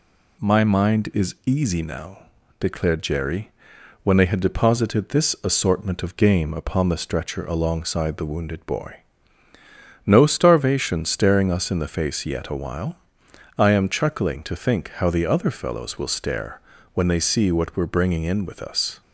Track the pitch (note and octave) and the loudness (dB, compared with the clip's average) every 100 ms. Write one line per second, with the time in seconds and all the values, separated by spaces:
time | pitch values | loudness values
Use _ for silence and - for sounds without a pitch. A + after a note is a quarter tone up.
0 | _ _ _ _ G2+ G#2+ G#2+ G2 G#2 A2 | _ _ _ _ 2 4 4 4 4 2
1 | G#2 - F#2 - - C#3 C3 F2 D#2 C2 | 0 -2 -2 -2 -2 0 0 -2 -4 -10
2 | E2 F#2+ - _ _ _ F#2+ - F2+ D#2+ | -14 -18 -20 _ _ _ -4 0 0 0
3 | - C#2+ C#2 F2+ A2 _ - - - _ | -2 -2 -2 -4 -8 _ -20 -20 -20 _
4 | G2+ F#2+ F2+ F#2+ F#2 - A2+ A#2+ A2+ A2 | 2 4 4 2 0 2 2 2 0 -2
5 | G2+ D3 D#3 - F#2+ - G2+ F#2 G2+ F2+ | 0 0 0 -4 -2 0 2 0 -2 -4
6 | F2 - G#2 F#2+ D2+ D#2 - F#2+ F#2 F2 | -6 2 4 4 0 -4 -2 0 2 0
7 | - E2+ - - F2+ E2 E2 E2 E2 E2+ | -2 -4 -4 -8 -4 -2 0 -2 -4 -2
8 | D#2+ D2+ D#2 D#2 E2 D#2+ - A#1 - - | -2 -4 -6 -6 -6 -10 -6 -8 -8 -18
9 | _ _ _ _ _ - - - - - | _ _ _ _ _ -20 -20 -20 -20 -10
10 | - G#2 D3+ - F3 E3 C3+ C#3 - E2 | 4 6 6 4 4 4 2 -2 -2 -4
11 | D#2+ - G2 G2 F#2+ F2+ - F2 D2 - | -4 0 2 4 2 -2 -2 -4 -4 -4
12 | D2+ - D#2+ B1+ - C#2+ C2+ C#2 A#2+ - | -4 -4 -6 -8 -6 -8 -8 -8 -8 -10
13 | _ _ _ - - - G#2 G#2 F#2+ - | _ _ _ -20 -14 2 4 4 2 0
14 | D3+ - F#2 C#2 - F2 - G#2+ - - | -2 -2 -4 -4 -8 -4 0 -2 -4 -2
15 | F2+ E2+ E2+ D#3+ F#3 - B1 A1+ A#1+ - | 0 2 0 0 0 -4 -8 -6 -10 -8
16 | C#2 - D2+ A#1+ G#1+ - _ - _ - | -6 -4 -4 -6 -8 -14 _ -20 _ -2
17 | F2+ E2+ - A#2 G2+ E2+ E2 - E2+ F2+ | 2 2 0 2 2 2 0 -2 -2 0
18 | F#2 E2 E2 G2+ F2+ - - - - - | 2 0 -2 -2 -4 -8 -8 -6 -8 -10
19 | _ | _